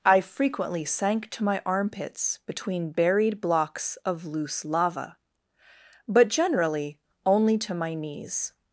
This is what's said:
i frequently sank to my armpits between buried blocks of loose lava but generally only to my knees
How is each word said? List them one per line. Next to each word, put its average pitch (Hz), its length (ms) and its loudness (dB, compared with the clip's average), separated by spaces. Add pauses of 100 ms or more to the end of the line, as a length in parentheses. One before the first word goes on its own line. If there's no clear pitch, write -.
i 190 180 8
frequently 185 600 -2
sank 208 480 -2
to - 120 -4
my 202 220 0
armpits 196 800 -4
between 175 460 -4
buried 202 480 2
blocks 160 640 -2
of 175 200 -4
loose 151 400 -6
lava 160 520 -2 (920)
but 226 220 6
generally 165 720 0 (260)
only 220 320 4
to 202 160 -6
my 165 200 -4
knees - 580 -8 (200)